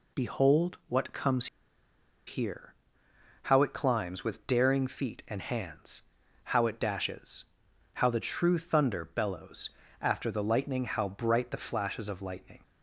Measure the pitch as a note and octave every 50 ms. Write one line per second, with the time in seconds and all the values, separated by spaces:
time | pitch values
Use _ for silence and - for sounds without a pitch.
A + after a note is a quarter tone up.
0 | _ _ _ - B2 A2 - - C3+ C#3 C#3+ D#3+ E3+ F3+ - - _ _ B2 B2+
1 | - - - - - C#3 C3 B2+ A2+ - _ _ _ _ _ _ _ _ _ _
2 | _ _ _ _ _ - - C3 A#2+ G#2 - - - - - _ _ _ _ _
3 | _ _ _ _ - - - _ - - C3+ C3+ C#3+ C#3 - - - C3+ A#2+ A2+
4 | F#2+ F2 F#2 F#2 - A#2 G2+ - _ - B2+ A#2+ B2+ C3 C3+ C3+ C3+ B2+ - -
5 | C#3+ A#2 G2 - - - G#2+ G2 - - B2 A#2 G2 E2 D2+ - _ - - -
6 | - _ _ _ _ _ _ _ _ - - B2 A#2 A2+ G#2+ - - G#2+ G2+ G2
7 | - - - - - - - - - _ _ _ _ _ _ _ _ _ _ -
8 | - B2 A#2 A2+ - - - - F3 F3 F3+ D#3+ - - - D3+ D3 B2+ G2 F2
9 | E2 - - A#2 A2 G2+ F#2 E2 F2 - - - - - - - - - - -
10 | - - A2 - - A#2 G2+ G#2+ G#2 G#2+ A2+ B2+ C#3+ - C3 B2+ B2+ - - -
11 | G#2 F#2+ G2 - A#2 A2+ A2+ B2 B2 - - - - - - A2 G2+ G2 - -
12 | G#2+ G#2 G2 F#2+ G2 F#2 F#2 F#2 - - - - - _ _ _